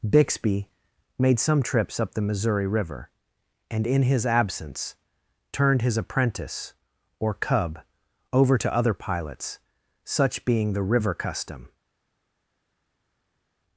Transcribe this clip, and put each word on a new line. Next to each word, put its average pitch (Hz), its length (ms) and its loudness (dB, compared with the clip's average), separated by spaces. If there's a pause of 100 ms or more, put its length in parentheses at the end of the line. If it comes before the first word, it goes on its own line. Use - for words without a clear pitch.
Bixby 101 640 2 (480)
made 127 200 4
some 151 220 2
trips 120 400 0
up 113 140 -2
the 110 80 -2
Missouri 104 460 0
River, 85 440 -4 (580)
and 110 160 0
in 135 180 2
his 123 220 2
absence 107 720 -2 (560)
turned 135 300 2
his 113 160 0
apprentice, - 760 -4 (460)
or 110 140 -2
"cub," 90 480 -2 (500)
over 131 280 4
to - 160 -2
other 117 180 2
pilots, 85 680 -6 (460)
such - 400 -2
being 107 300 0
the 101 80 -2
river 107 320 0
custom. 71 560 -8 (2000)